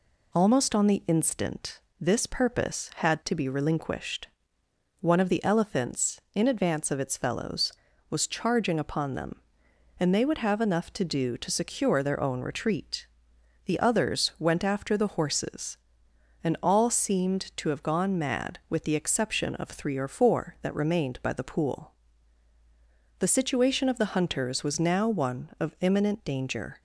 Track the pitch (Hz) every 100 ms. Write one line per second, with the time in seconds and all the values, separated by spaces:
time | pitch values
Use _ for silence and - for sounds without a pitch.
0 | _ _ _ 170 196 262 269 208 202 196
1 | - 160 151 - 101 - - - _ _
2 | 156 220 - - 247 - - - - -
3 | 165 156 - 185 135 135 147 160 - -
4 | - - - _ _ _ _ _ _ _
5 | 170 170 185 175 - 220 214 143 120 -
6 | - - _ 196 240 226 180 156 - 139
7 | 135 - 123 113 - - - - _ _
8 | _ 156 - - 226 240 196 160 147 156
9 | 143 113 69 - _ _ _ _ _ -
10 | 180 196 269 311 220 208 220 170 - -
11 | 170 143 127 123 - - 170 - 269 143
12 | 139 143 135 127 - - 220 180 - -
13 | - _ _ _ _ _ - 175 226 220
14 | 131 - - - 160 165 196 202 - 208
15 | 208 - 147 - - - - - _ _
16 | _ _ _ _ 170 160 175 202 233 -
17 | - 190 185 190 - - 160 156 - 160
18 | 196 185 143 95 - - _ 165 - 151
19 | - - 214 - - - - - - 135
20 | 135 - 247 151 - - 147 - 151 175
21 | 135 123 - - - - 143 - - _
22 | _ _ _ _ _ _ _ _ _ _
23 | _ _ 185 - 262 254 262 262 262 240
24 | 208 185 175 - 123 131 147 143 165 185
25 | 220 196 131 123 151 - 156 - 180 196
26 | 208 208 - 135 131 113 69 -